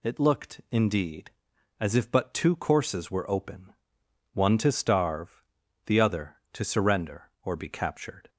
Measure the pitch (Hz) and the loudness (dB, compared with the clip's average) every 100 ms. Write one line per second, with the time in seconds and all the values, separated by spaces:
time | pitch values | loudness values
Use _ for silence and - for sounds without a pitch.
0 | - 123 147 139 - - _ 117 110 104 | -6 2 2 2 -4 -20 _ 2 2 2
1 | 85 78 - _ _ _ _ _ 107 117 | -2 -6 -16 _ _ _ _ _ 0 0
2 | 113 131 - - 170 170 - 151 143 92 | 2 -2 -2 -2 0 0 0 0 0 -8
3 | 82 95 - 98 - 92 95 _ _ _ | -4 -6 -2 -4 -4 -16 -18 _ _ _
4 | _ _ _ 101 98 110 147 - - 98 | _ _ _ 0 2 4 2 0 2 2
5 | 87 78 85 _ _ _ _ _ - 107 | 2 -4 -10 _ _ _ _ _ 0 2
6 | 110 82 76 _ _ - 107 110 101 98 | 2 0 -10 _ _ -10 -4 0 2 2
7 | 80 73 - _ - 85 87 - 82 - | -2 -12 -20 _ -8 -6 -8 -6 -6 -6
8 | - - _ | -16 -16 _